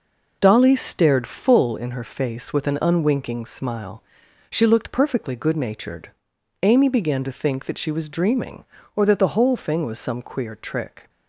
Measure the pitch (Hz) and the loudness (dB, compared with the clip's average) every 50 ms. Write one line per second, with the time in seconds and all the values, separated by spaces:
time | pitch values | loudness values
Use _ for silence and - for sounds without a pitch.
0 | _ _ _ _ _ _ _ _ - 190 208 247 254 262 269 254 - - - - | _ _ _ _ _ _ _ _ 4 6 6 6 6 4 4 2 0 -6 0 2
1 | 175 151 139 127 120 - - - - - 254 202 135 120 117 - 120 123 120 120 | 2 4 4 2 -2 -6 -16 -4 2 4 4 4 4 2 -2 -6 -6 -6 -6 -8
2 | 120 - - - 135 120 113 113 - - - 143 - 147 143 - - 170 175 175 | -10 -10 -6 -4 -4 -4 -4 -8 -8 -4 -4 -2 -2 0 -2 0 0 2 2 2
3 | 151 151 143 139 135 - 120 120 113 - - - 135 123 117 113 107 95 104 - | 2 2 0 0 -2 -6 -6 -6 -8 -10 -10 -6 -6 -4 -4 -6 -8 -10 -12 -14
4 | _ _ _ _ _ _ _ _ _ _ - - 220 220 226 226 - - - - | _ _ _ _ _ _ _ _ _ _ 0 2 4 4 4 2 0 -4 0 0
5 | 285 294 - 214 - - 127 113 - 156 160 156 131 107 107 - - - 104 92 | 0 0 0 -4 -4 -4 -8 -2 -2 -2 0 0 -2 -4 -6 -8 -8 -10 -10 -10
6 | - - _ _ _ _ _ _ _ _ _ _ - 196 233 262 277 269 240 233 | -12 -18 _ _ _ _ _ _ _ _ _ _ 2 4 4 4 4 2 2 0
7 | 175 151 139 135 131 135 131 - - 147 135 135 - - 139 - - 160 151 160 | 0 0 -2 -2 -2 -6 -6 -2 -2 -2 -2 -2 -6 -8 -8 -6 -4 -4 -4 -4
8 | 156 156 143 165 180 208 262 254 143 80 - - - _ _ - - _ _ - | -6 -6 -4 -2 0 0 0 0 -4 -6 -10 -18 -20 _ _ -20 -20 _ _ 0
9 | 208 196 208 202 196 156 - 208 240 262 254 - - - 151 170 160 117 110 - | 2 2 4 4 2 2 4 2 2 2 2 0 -2 -2 -2 -2 -2 -4 -6 -6
10 | - 139 117 123 - - - 139 120 110 110 _ - - - 127 107 - _ - | -6 -6 -6 -6 -8 -8 -6 -6 -6 -6 -10 _ -12 -6 -6 -6 -6 -6 _ -20
11 | - _ _ _ _ | -20 _ _ _ _